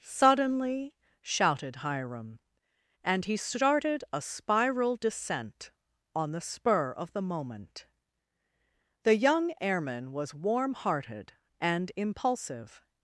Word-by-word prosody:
suddenly 265 Hz, 0 st, +4 dB, 0.3 s
shouted 135 Hz, -3 st, +1 dB
Hiram, 125 Hz, -6 st, -6 dB, 0.6 s
and 185 Hz, 0 st, +1 dB
he 215 Hz, +1 st, -1 dB
started 290 Hz, +7 st, +2 dB
a -, -, -3 dB
spiral 245 Hz, +3 st, +1 dB
descent, 195 Hz, -, -4 dB, 0.4 s
on 160 Hz, -1 st, -1 dB
the 170 Hz, +1 st, -6 dB
spur 185 Hz, -, +1 dB
of 170 Hz, +3 st, -9 dB
the 205 Hz, -, -4 dB
moment. 140 Hz, -, -7 dB, 1.2 s
The 220 Hz, -1 st, +8 dB
young 320 Hz, +8 st, +4 dB
airman 135 Hz, -10 st, -2 dB
was 145 Hz, 0 st, -6 dB
warm 235 Hz, -, 0 dB
hearted 120 Hz, -, -4 dB, 0.3 s
and 170 Hz, +4 st, 0 dB
impulsive. 205 Hz, -, -3 dB
190 Hz, 105 wpm, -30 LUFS, -, 1.2 s, The